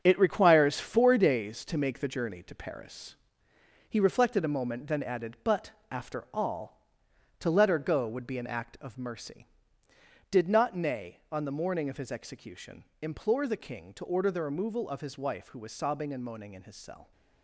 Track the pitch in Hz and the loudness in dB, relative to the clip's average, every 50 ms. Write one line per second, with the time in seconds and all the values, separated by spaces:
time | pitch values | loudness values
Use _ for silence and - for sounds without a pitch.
0 | _ 180 185 196 196 170 - - 202 175 165 156 147 143 147 - - - - 220 | _ 6 6 8 4 4 4 6 8 8 10 8 8 4 2 -2 -10 0 2 6
1 | 247 247 254 226 190 151 131 117 104 104 - - - - 175 147 143 135 123 - | 6 6 6 6 4 4 4 2 -2 -4 -8 -12 -10 -4 -2 -2 -2 -2 -2 -4
2 | - 131 - 135 120 110 95 87 85 - - - - - - 53 52 - - - | -6 -4 -2 -4 -4 -4 -6 -12 -14 -16 -16 -12 -10 -10 -10 -12 -14 -16 -18 -18
3 | - - - _ _ _ _ _ _ _ _ _ _ _ _ _ _ _ - 214 | -18 -18 -20 _ _ _ _ _ _ _ _ _ _ _ _ _ _ _ 2 4
4 | 190 185 - - 247 240 - 196 156 147 147 139 127 123 120 123 147 151 156 147 | 4 4 6 6 4 4 4 0 0 0 0 -2 -2 -2 -4 -6 -4 -4 -2 -2
5 | 131 120 123 117 113 113 117 _ _ 226 214 180 - - - _ _ _ 131 123 | -2 -4 -6 -6 -6 -8 -10 _ _ 0 0 0 -2 -12 -20 _ _ _ -8 -8
6 | - - - 127 - _ - 214 202 135 92 87 104 - _ _ _ _ _ _ | -8 -6 -10 -10 -10 _ -6 -4 -4 -2 -4 -6 -10 -14 _ _ _ _ _ _
7 | _ _ _ _ _ _ _ _ - 175 160 196 214 196 180 151 139 185 165 139 | _ _ _ _ _ _ _ _ -2 2 6 6 6 6 4 0 2 0 0 0
8 | 120 110 113 127 120 120 131 123 120 113 117 117 117 - - - - 127 101 127 | 0 -2 -6 -8 -8 -6 -6 -6 -6 -4 -6 -6 -6 -8 -16 -16 -14 -14 -10 -8
9 | 127 123 117 - - - - - - _ _ _ _ _ _ _ _ _ _ _ | -10 -10 -10 -10 -14 -16 -16 -18 -20 _ _ _ _ _ _ _ _ _ _ _
10 | _ _ _ _ _ _ - 185 170 175 208 220 233 - - 180 170 151 127 110 | _ _ _ _ _ _ 2 2 4 6 4 4 4 2 0 -2 -2 -2 -2 -2
11 | 92 87 - _ _ _ 156 151 151 143 139 147 165 185 185 165 151 139 135 - | -6 -12 -16 _ _ _ -4 -4 -4 -2 -4 -2 -2 -2 -2 -2 -4 -4 -6 -8
12 | 135 - 131 113 - - 127 - - 110 90 - - - - - - _ _ _ | -8 -8 -8 -10 -10 -14 -16 -14 -14 -18 -16 -16 -16 -18 -18 -20 -20 _ _ _
13 | - 156 151 - - 208 233 277 285 240 220 - - - 123 92 80 90 101 - | -10 -10 -10 -6 0 0 0 0 0 -4 -4 -6 -6 -12 -12 -12 -12 -16 -14 -14
14 | - - 175 185 190 202 170 175 160 143 143 165 202 226 202 240 220 - 139 - | -8 -4 -2 0 0 0 -2 -2 -4 -4 -4 -4 -4 -4 -4 -6 -6 -6 -8 -8
15 | 156 139 - - 135 139 117 92 - - - 127 107 110 - - - 143 151 143 | -8 -12 -10 -6 -6 -4 -4 -6 -10 -14 -16 -14 -14 -14 -10 -6 -4 -4 -4 -4
16 | 151 147 139 127 123 120 113 110 104 104 98 95 - - 107 - - - - - | -6 -8 -6 -8 -8 -10 -10 -12 -14 -14 -16 -16 -18 -18 -20 -18 -18 -18 -18 -18
17 | - _ _ _ _ _ _ _ | -20 _ _ _ _ _ _ _